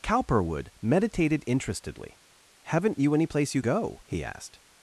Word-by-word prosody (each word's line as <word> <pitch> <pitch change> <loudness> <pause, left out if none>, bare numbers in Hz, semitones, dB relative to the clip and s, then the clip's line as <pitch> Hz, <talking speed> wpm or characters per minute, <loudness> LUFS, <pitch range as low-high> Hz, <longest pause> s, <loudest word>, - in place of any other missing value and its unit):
Cowperwood 110 - +1
meditated 160 - +2
interestedly. 125 +2 -4 0.4
"Haven't 165 0 0
you 145 +2 +4
any 160 +2 +4
place 145 -2 -1
you 135 - +2
go?" 120 -1 -2
he - - -5
asked. - - -12
145 Hz, 135 wpm, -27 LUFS, 120-165 Hz, 0.4 s, you